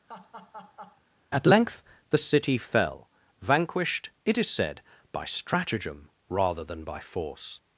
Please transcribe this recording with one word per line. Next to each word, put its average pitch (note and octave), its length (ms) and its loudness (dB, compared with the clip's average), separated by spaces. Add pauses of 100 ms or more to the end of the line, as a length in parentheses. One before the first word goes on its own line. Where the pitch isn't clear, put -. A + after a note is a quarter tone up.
(1300)
At C#3 140 2
length A3+ 340 6 (300)
the D3+ 80 4
city C#3 400 2
fell, D2 500 -2 (320)
vanquished, E3 720 0 (120)
it A3 140 2
is A#3 100 0
said, D#2 340 -2 (300)
by D2 140 -6
stratagem F2+ 840 -4 (200)
rather F2 340 0
than D#2+ 200 -10
by D#2 160 -8
force. - 600 -8 (180)